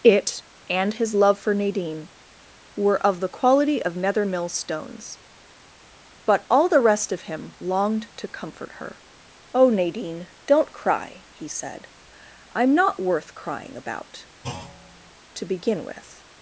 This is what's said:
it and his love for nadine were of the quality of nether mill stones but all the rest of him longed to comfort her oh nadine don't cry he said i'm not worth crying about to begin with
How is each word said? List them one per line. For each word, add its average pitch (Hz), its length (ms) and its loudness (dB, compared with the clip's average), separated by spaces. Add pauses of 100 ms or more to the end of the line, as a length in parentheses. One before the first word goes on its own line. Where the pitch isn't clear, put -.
it - 380 4 (260)
and 190 280 -2
his 226 180 -2
love 202 240 4
for 208 160 -4
nadine 180 560 -4 (680)
were 202 300 2
of 190 140 2
the 180 100 -4
quality 277 540 2
of 170 120 -2
nether 196 300 0
mill 180 240 -4
stones - 720 -8 (1040)
but 202 240 2
all 302 200 4
the 330 100 6
rest 214 320 2
of 175 120 -6
him 156 360 -10
longed 202 580 -2
to - 100 -10
comfort - 460 -14
her - 300 -14 (500)
oh 262 160 6
nadine 175 580 -2 (200)
don't 294 260 4
cry - 560 -4
he - 180 -14
said - 400 -10 (680)
i'm 254 200 2
not 370 260 2
worth 180 360 -2
crying - 420 -10
about - 480 -12 (1080)
to - 140 -10
begin 185 360 -2
with - 420 -16 (180)